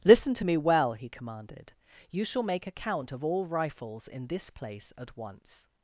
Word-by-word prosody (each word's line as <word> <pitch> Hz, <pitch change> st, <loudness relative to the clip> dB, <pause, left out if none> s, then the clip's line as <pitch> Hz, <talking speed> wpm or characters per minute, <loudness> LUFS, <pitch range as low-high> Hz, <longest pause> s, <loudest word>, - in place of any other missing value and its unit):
"Listen 230 Hz, +6 st, +10 dB
to 220 Hz, -4 st, 0 dB
me 170 Hz, -2 st, +3 dB
well," 160 Hz, -5 st, +4 dB
he 120 Hz, +2 st, -12 dB
commanded. 115 Hz, -3 st, -14 dB, 0.4 s
"You 195 Hz, +5 st, -2 dB
shall 245 Hz, +3 st, +2 dB
make 180 Hz, -4 st, -3 dB
a 190 Hz, -, -9 dB
count 145 Hz, -, -4 dB
of 130 Hz, +3 st, -9 dB
all 185 Hz, +4 st, 0 dB
rifles 145 Hz, -10 st, -4 dB
in 130 Hz, -1 st, -11 dB
this 180 Hz, +7 st, 0 dB
place 105 Hz, -1 st, -8 dB
at 125 Hz, -1 st, -15 dB
once. 110 Hz, -4 st, -8 dB
155 Hz, 195 wpm, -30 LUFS, 120-185 Hz, 0.4 s, Listen